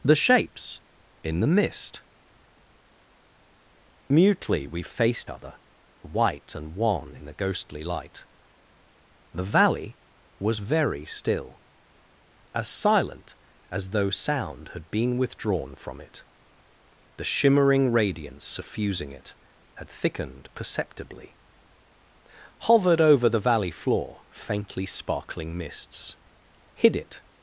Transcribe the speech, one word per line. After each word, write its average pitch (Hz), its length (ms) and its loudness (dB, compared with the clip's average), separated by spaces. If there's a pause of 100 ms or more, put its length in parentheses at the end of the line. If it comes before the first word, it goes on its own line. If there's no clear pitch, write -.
THE 147 120 8
SHAPES - 640 0 (420)
IN 80 180 0
THE 110 60 4
MIST - 540 0 (2000)
Mutely 147 560 4
we 76 160 -6
faced - 480 0
other, - 280 -12 (480)
white 82 520 -2
and 78 200 -8
wan 90 440 -2
in 67 60 -14
the 76 80 -12
ghostly 92 500 -6
light. 82 420 -8 (1080)
The - 80 -6
valley 107 560 0 (420)
was 107 220 0
very 104 460 -2
still; 76 560 -4 (920)
as - 140 -2
silent 131 720 0 (340)
as 95 200 -6
though 101 200 2
sound 92 600 -4
had - 180 -12
been 123 260 0
withdrawn 92 600 -2
from 67 240 -12
it. - 240 -18 (880)
The - 160 -6
shimmering 139 640 4
radiance 80 500 -2
suffusing 90 680 -4
it - 240 -18 (380)
had - 140 -16
thickened 69 680 -6
perceptibly; - 800 -8 (1300)
hovered 180 380 6
over 139 280 8
the 104 160 2
valley 110 260 4
floor 82 580 -2
faintly 101 580 -6
sparkling 82 720 -6
mists; - 600 -8 (580)
hid 220 220 4
it. - 260 -8 (200)